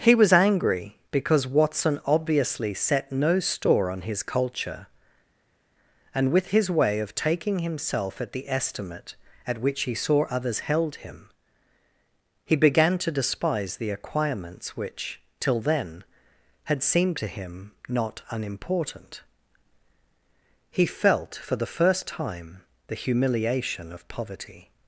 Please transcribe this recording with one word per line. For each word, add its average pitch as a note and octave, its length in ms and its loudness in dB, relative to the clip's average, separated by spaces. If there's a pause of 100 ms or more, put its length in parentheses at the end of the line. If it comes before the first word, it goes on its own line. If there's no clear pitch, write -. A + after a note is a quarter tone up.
He A#3+ 140 8
was G#3 180 6
angry C#3+ 640 4 (140)
because C#3 340 2
Watson D3 600 2
obviously D3 680 2
set - 380 -2
no D3 280 2
store A#2 520 2
on F#2+ 100 -6
his G2+ 220 -4
culture, - 640 -4 (1300)
and C3+ 180 2
with F3+ 200 2
his G3+ 180 2
way A#2 300 2
of G#2+ 160 -6
taking F3 440 -2
himself C#3+ 640 -4
at A2 120 -8
the C3 140 -6
estimate A2 680 -6 (320)
at A#2+ 100 -2
which C3+ 240 0
he A#2 140 -2
saw D3 300 2
others B2 440 -4
held D#3 260 0
him - 340 -16 (1160)
he D#3+ 120 2
began D#3 400 4
to E3+ 140 -4
despise B2+ 680 -2
the A2 120 -4
acquirements G2+ 880 -4
which - 440 -8 (200)
till A#2+ 220 0
then A2+ 420 -2 (600)
had C#3+ 200 -2
seemed F3+ 320 2
to G#2 120 -4
him F#2 440 -10 (160)
not A#2+ 340 -2 (100)
unimportant. A2 920 -6 (1500)
He F3+ 160 4
felt - 560 0
for - 140 -2
the A2+ 100 -2
first F3+ 400 2
time F2+ 560 -8 (260)
the - 140 -6
humiliation A#2+ 920 0
of - 160 -16
poverty. G2 640 -10 (140)